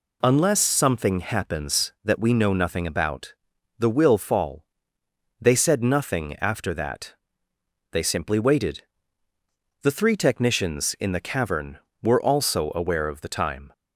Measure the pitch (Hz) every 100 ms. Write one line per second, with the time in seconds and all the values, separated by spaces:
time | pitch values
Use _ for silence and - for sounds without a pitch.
0 | _ _ 127 139 185 202 - - 143 123
1 | 104 92 - 110 - 80 73 - - _
2 | 104 - 117 120 104 95 87 92 85 80
3 | 78 67 - _ _ _ _ _ 113 120
4 | 160 107 - 107 78 69 _ _ _ _
5 | _ _ _ _ 117 127 - 139 120 143
6 | - 90 76 73 98 110 - 80 71 53
7 | - _ _ _ _ _ _ _ _ 82
8 | 80 90 82 107 120 147 95 71 _ _
9 | _ _ _ _ _ _ _ _ 139 -
10 | 220 208 147 - 120 - 92 73 - -
11 | 101 90 - 135 120 82 71 69 _ _
12 | 107 123 - 143 135 92 76 - 87 82
13 | 76 73 - - 80 69 71 _ _